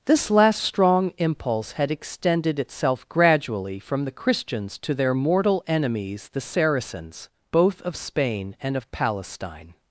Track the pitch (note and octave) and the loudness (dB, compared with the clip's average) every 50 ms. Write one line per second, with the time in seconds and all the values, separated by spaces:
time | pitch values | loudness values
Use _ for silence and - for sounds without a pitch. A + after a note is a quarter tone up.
0 | _ - D#4 D4 - - G#3+ G#3 G#3+ A3 G#3+ - - - - - F#3+ F3+ F3+ F#3 | _ 4 4 4 4 2 4 6 6 6 4 0 -4 -4 2 4 4 6 6 4
1 | F#3+ F3+ - - E3+ D#3+ D#3 - - B2+ A2+ A2 G#2+ - - - D3 C#3 D#3 - | 2 0 -2 -2 -2 -2 -2 -2 -2 -2 -2 -2 -4 -6 -4 -2 -2 -2 -2 -6
2 | - - - - - F3+ E3+ E3+ D#3 D#3+ D3+ C#3+ B2 _ - - - C3+ C3 A#2+ | -8 -16 -14 -2 0 2 2 2 0 0 -2 -2 -4 _ -6 -2 0 0 0 -2
3 | - _ - E3 E3+ E3+ D#3+ D3 - - A2+ G2+ F#2+ G2 G2 G2 - - C#3+ C3+ | -6 _ 2 4 6 6 6 4 2 -4 -6 -4 -4 -6 -8 -10 -6 -4 -4 -4
4 | C#3+ C3+ - - - B3+ A#3+ - - - - A2 G2+ G2 - - - - C#3+ B2+ | -4 -6 -8 -2 0 0 0 0 -2 -6 -6 -6 -6 -8 -10 -10 -6 -4 -2 0
5 | C3+ C3 B2+ C3 C3+ D3+ F3+ F#3+ F#3+ G#3 G3 F3+ - - D#3+ D#3+ D3 B2 A#2 G#2+ | 0 0 0 0 0 2 0 2 2 2 0 0 -2 -2 -2 0 0 0 -2 -2
6 | G2 G2 G2+ G#2 - - _ C3+ - - - F#3 D#3+ D#3 D3 C3 - - - F2 | -4 -6 -8 -10 -12 -8 _ -8 -8 -4 0 0 2 2 2 0 -4 -6 -10 -12
7 | E2 D#2+ D#2+ - - _ _ _ _ _ - E3 F3+ G3+ F#3 - - F3+ D#3+ - | -12 -14 -16 -18 -20 _ _ _ _ _ 2 4 4 4 2 -2 -8 -8 -8 -8
8 | - - _ D#3+ C#3 B2 A2 G2+ F#2+ G2 - _ - C3+ C3+ C3+ - _ - - | -12 -6 _ -2 -2 0 -2 -4 -6 -8 -10 _ -6 -4 -4 -4 -6 _ -4 -2
9 | D3 A#2 G#2+ G2 F#2 - - - F#2+ F2 D#2 D#2 E2 E2 F2 _ _ _ | -2 -2 -2 -4 -8 -10 -12 -12 -10 -12 -10 -14 -18 -20 -20 _ _ _